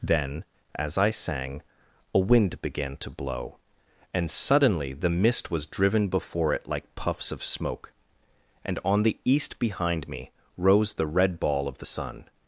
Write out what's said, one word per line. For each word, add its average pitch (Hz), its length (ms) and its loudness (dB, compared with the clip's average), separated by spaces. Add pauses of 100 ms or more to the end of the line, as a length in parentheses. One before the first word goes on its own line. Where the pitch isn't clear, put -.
"Then, 73 420 0 (280)
as 76 240 -4
I 101 140 4
sang, 67 500 -4 (500)
a - 60 2
wind 101 420 4
began 69 380 -6
to - 140 -8
blow, 64 480 -8 (520)
and 87 200 -2
suddenly 98 640 2
the 85 180 0
mist 98 400 2
was 78 160 -2
driven 98 400 2
before 82 480 0
it - 120 -8
like 73 280 -6
puffs - 360 -4
of 73 120 -6
smoke, - 500 -6 (720)
and 95 180 -2
on 101 200 2
the 107 200 2
east 139 360 0
behind 85 480 -2
me 65 240 -10 (260)
rose 98 380 4
the 87 120 0
red 87 320 2
ball 71 280 0
of 69 100 -8
the - 80 -10
sun. 58 460 -6 (180)